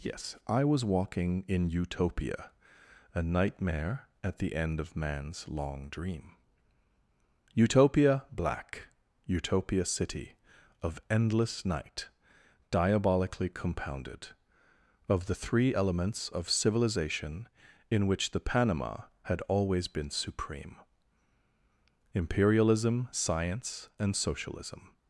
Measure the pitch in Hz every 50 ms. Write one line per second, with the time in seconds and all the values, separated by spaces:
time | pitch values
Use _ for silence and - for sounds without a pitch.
0 | - 110 - - - - - - _ - 107 127 143 147 151 139 120 104 95 92
1 | 92 - - 92 87 87 90 92 95 - 95 90 90 85 82 87 87 - - -
2 | 92 85 - - 73 60 - - - - _ _ _ - - - - - - -
3 | _ _ _ 87 82 82 85 90 95 101 - - 95 90 80 76 76 87 123 143
4 | - _ _ _ - 95 - - 98 - - 78 80 80 80 78 76 - - 80
5 | 78 76 73 71 71 76 90 - - - 76 76 71 69 69 67 69 71 - 76
6 | 85 95 90 71 - - - _ _ _ _ _ _ _ _ _ _ _ _ _
7 | _ _ _ _ _ _ _ _ _ _ _ 113 113 113 - 131 135 139 - 151
8 | 143 139 135 135 - _ 123 92 85 76 - - - _ - - - - _ _
9 | _ _ _ _ _ - 90 85 - - 98 95 - - 98 95 87 - - -
10 | 92 - - - - - - _ _ _ - - - _ _ _ - 87 78 -
11 | _ _ 110 110 117 110 107 113 117 113 - - - 95 85 71 - - _ -
12 | - - _ _ _ _ _ _ _ _ _ _ _ _ - 87 87 95 104 107
13 | 98 98 92 92 92 92 - - 92 90 - - - 87 82 - - 76 69 67
14 | 64 - - - - - - _ _ _ _ _ _ _ _ _ _ _ _ _
15 | _ - 101 90 90 - - - - - - 117 123 131 - - 98 95 87 87
16 | 87 101 110 - - - - 90 87 - - - - 113 104 117 120 113 104 92
17 | 78 76 - - - 76 78 90 120 _ _ _ - - - _ _ _ 117 104
18 | 101 98 95 - - - - 92 - - - 123 123 113 87 71 60 57 53 -
19 | - - _ _ _ - - 85 - - 95 101 101 98 95 90 90 - _ 78
20 | 73 73 - - - - - - - - 78 69 - 82 - - - _ _ _
21 | _ _ _ _ _ _ _ _ _ _ _ _ _ _ _ _ _ _ _ _
22 | _ _ - 104 82 80 - 101 98 104 110 110 110 110 110 110 113 117 117 120
23 | 127 - - - - - 85 82 85 87 90 123 - - - - - - _ -
24 | 107 98 98 - - - 73 - - - - - - - - - - - _ _
25 | _